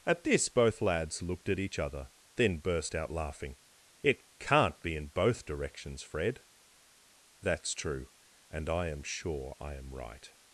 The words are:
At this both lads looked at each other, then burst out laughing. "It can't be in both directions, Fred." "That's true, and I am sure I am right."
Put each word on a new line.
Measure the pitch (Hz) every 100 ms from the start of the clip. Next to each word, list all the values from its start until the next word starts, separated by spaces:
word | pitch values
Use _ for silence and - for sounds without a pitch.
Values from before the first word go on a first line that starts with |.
At | - 170
this | 311 226 -
both | - 117 -
lads | 101 85 80 -
looked | 87 87 -
at | 95
each | 98 -
other, | 76 71 67 _ _
then | - 113 82
burst | 92 85 -
out | 82 76
laughing. | 80 76 - 71 65 _ _ _ _
"It | 143 123 - _
can't | - 147 104 -
be | 87
in | 78 73
both | - 104 120
directions, | - 71 71 - - 69
Fred." | - 76 98 131 - _ _ _ _ _ _ _ _ _
"That's | 98 82 -
true, | - 85 67 62 _ _ _ _
and | 78 78
I | 82 85
am | 71
sure | 69 - 90 73 65 -
I | 73 69
am | 65
right." | 67 57 57 - - _